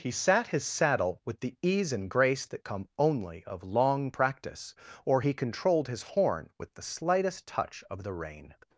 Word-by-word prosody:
He 125 - -4
sat 190 - +4
his 155 -6 -1
saddle 90 -1 +2
with 115 - -8
the 125 0 -5
ease 185 -4 +1
and 95 -5 -4
grace 130 +2 +3
that - - -11
come 100 -3 -8
only 110 - +1
of 95 -2 -10
long 130 +8 +2
practice, 130 0 -2 0.3
or 130 -1 +4
he 140 +1 +1
controlled 140 - +1
his 120 - -6
horn - - 0
with - - -13
the - - -16
slightest 185 +2 0
touch - - -4
of 100 0 -10
the 100 - -6
rein. 75 -4 -11
130 Hz, 185 wpm, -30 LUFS, 100-155 Hz, 0.3 s, sat